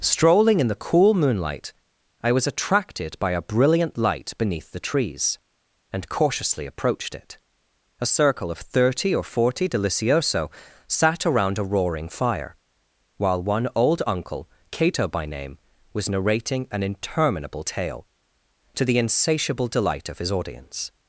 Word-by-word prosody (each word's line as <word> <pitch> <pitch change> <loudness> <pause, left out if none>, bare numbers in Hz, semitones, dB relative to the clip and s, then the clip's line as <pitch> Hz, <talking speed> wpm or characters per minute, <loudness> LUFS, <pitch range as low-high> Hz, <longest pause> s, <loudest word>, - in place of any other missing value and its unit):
Strolling 200 +6 +6
in 135 - +3
the 105 -3 -4
cool 190 +6 +7
moonlight, 100 - -1 0.5
I 120 - +3
was 130 +1 +2
attracted 190 - -1
by 95 -3 0
a 90 -1 -1
brilliant 145 - +2
light 115 -1 -1
beneath 95 -8 -3
the - - -8
trees, - - 0 0.6
and - - -6
cautiously - - 0
approached - - -3
it. - - -14 0.6
A 125 - -1
circle 135 - +3
of 85 - -6
thirty 125 - +1
or - - 0
forty 125 +10 0
delicioso 115 - +1 0.4
sat 160 +1 +3
around 100 -10 +2
a - - 0
roaring 90 -5 -2
fire, 80 - -3 0.6
while 90 -3 0
one 105 +5 0
old 140 +8 +3
uncle, 95 -6 -5 0.2
Cato 165 - +1
by 80 -1 -5
name, 70 -2 -10 0.3
was 105 -1 -2
narrating 110 +7 -1
an 105 - -3
interminable 100 - -2
tale, - - -5 0.7
to 135 - +1
the 125 -1 +3
insatiable 125 +3 +2
delight - - -1
of - - -11
his 90 +3 -2
audience. 65 -10 -6
115 Hz, 140 wpm, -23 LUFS, 95-145 Hz, 0.7 s, cool